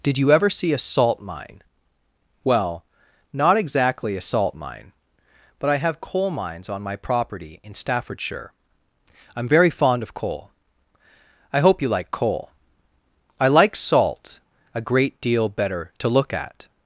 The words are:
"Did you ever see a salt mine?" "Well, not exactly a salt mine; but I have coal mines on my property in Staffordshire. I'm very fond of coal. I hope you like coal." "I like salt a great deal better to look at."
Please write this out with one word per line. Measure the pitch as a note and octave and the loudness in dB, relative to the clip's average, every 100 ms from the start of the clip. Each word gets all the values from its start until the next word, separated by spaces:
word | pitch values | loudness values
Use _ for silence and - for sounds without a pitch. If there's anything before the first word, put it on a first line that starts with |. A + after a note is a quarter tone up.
"Did | - C3 | 0 2
you | C3+ | 6
ever | D#3 G3+ | 6 4
see | - E3+ | 0 -2
a | C#3 | -2
salt | - - A#2+ - | 0 2 2 0
mine?" | G2 D#2 - - _ _ _ _ _ _ _ _ | -8 -12 -14 -20 _ _ _ _ _ _ _ _
"Well, | C3 A#2 - E2+ _ _ _ _ _ | 0 2 0 -6 _ _ _ _ _
not | C#3 D3+ | 0 2
exactly | G#3+ E3 C#3+ B2+ B2+ A2 | 2 2 0 0 -2 -6
a | F#2+ | -4
salt | - A#2+ G2 | -2 0 -2
mine; | D2+ C#2+ A1 C#2+ _ _ _ _ _ _ _ | -4 -14 -14 -20 _ _ _ _ _ _ _
but | D3 | -2
I | |
have | C#3+ E3 C3 | 0 -2 -4
coal | - F#3 F#3+ | -6 -2 -2
mines | C#3+ F2+ E2 F#2 | -4 -8 -10 -10
on | G2+ | -8
my | G2+ | -8
property | G2+ - B2 A#2 G2 D#2+ E2 | -10 -2 -2 -2 -8 -14 -16
in | G#2 | -10
Staffordshire. | G2+ - A#2+ - - - D2+ - _ _ _ _ _ _ _ - | -8 -4 -4 -6 -10 -8 -10 -12 _ _ _ _ _ _ _ -14
I'm | - B2 | -8 2
very | D#3 F3 | 4 4
fond | - C#3 B2 | 4 2 2
of | A2 | -4
coal. | - G2+ D2 - _ _ _ _ _ _ _ _ _ _ | -8 -6 -6 -10 _ _ _ _ _ _ _ _ _ _
I | C#3+ | 2
hope | E3+ F#3 | 4 4
you | C3 | 0
like | G2 F2 | -2 -4
coal." | - A#2 E2 - _ _ _ _ _ _ _ _ _ | -2 -2 -2 -8 _ _ _ _ _ _ _ _ _
"I | C3+ | 4
like | D3 G#3 | 6 4
salt | - - C#3+ F2+ A#1 - - _ _ _ | 2 2 4 2 -2 -16 -20 _ _ _
a | A#2 | -10
great | A2+ B2+ C3+ _ | 0 0 0 _
deal | A#2+ A#2 A2 | 0 0 0
better | G2+ G2 F2+ E2 _ | -2 -4 -4 -8 _
to | A#2 | 2
look | B2+ C#3 | 2 0
at." | F2 - _ - _ | -6 -8 _ -20 _